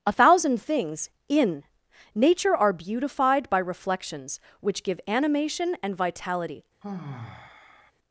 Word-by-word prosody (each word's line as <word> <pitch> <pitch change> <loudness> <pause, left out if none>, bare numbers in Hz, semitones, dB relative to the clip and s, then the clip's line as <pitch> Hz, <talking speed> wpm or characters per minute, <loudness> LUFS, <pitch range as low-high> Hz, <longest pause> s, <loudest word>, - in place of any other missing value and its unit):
A 205 - +1
thousand 280 - +6
things 160 - -4 0.2
in 235 - +1 0.5
Nature 345 - +4
are 210 -10 +4
beautified 260 - -1
by 195 - +3
reflections, 180 -6 -5 0.2
which 195 -1 -3
give 190 -4 -4
animation 300 - 0
and 195 0 -5
vitality. 175 -3 -5
205 Hz, 105 wpm, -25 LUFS, 180-290 Hz, 0.5 s, thousand